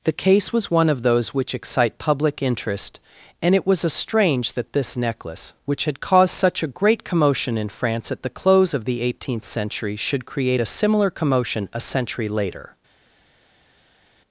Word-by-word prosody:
The 160 - -2
case 190 +1 +4
was 230 -5 0
one 165 -1 +4
of 135 -6 -1
those 120 -2 +2
which 135 -2 -2
excite 120 -1 -1
public 150 0 0
interest, 115 -6 -3 0.4
and 175 +3 +3
it 195 -1 +2
was 190 -3 +2
a - - +2
strange 160 - +1
that 120 - -6
this 135 -3 -2
necklace, 115 -9 -5
which 145 +1 -1
had 150 -3 -3
caused 185 -1 +5
such 185 -3 +1
a - - 0
great 210 - +1
commotion 145 - +1
in 105 -1 -3
France 115 +1 -4
at - - -6
the 130 - -3
close 190 +1 +4
of 130 -6 -3
the 120 -2 -2
eighteenth 120 -1 -4
century, 105 -1 -4
should 125 +4 -2
create 130 -2 0
a 120 - +1
similar 210 - +2
commotion 125 - -1
a 115 - -5
century 120 -4 -3
later. 105 -4 -5
130 Hz, 175 wpm, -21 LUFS, 115-170 Hz, 0.4 s, caused